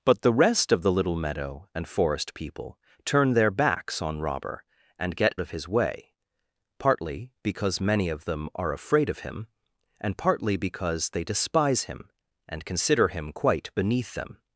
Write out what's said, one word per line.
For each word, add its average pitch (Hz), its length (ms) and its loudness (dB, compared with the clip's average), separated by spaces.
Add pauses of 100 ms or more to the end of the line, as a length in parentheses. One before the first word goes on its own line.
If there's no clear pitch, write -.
But 127 200 4
the 120 100 6
rest 180 380 4
of 98 100 4
the 92 100 4
little 90 240 2
meadow 71 600 -4
and 87 120 -4
forest 76 460 0
people - 460 -10 (260)
turn 139 280 2
their 110 180 6
backs 98 500 -2
on 78 180 -2
Robber 73 440 -6 (340)
and 90 180 -4
get - 240 0
of 85 100 -6
his 80 180 -10
way, 95 460 -2 (640)
partly 85 540 -2 (100)
because 98 380 -2
many 101 280 0
of 78 180 -6
them 78 280 -4
are 85 200 -4
afraid 147 360 0
of - 100 -6
him, - 280 -10 (520)
and 101 180 -4
partly 110 380 0
because 85 540 -4
they 87 140 -4
despise 139 600 0
him - 260 -12 (380)
and 80 180 -10
consider 107 420 2
him 78 240 -6
quite 95 420 0
beneath 113 400 0
them. - 280 -10 (140)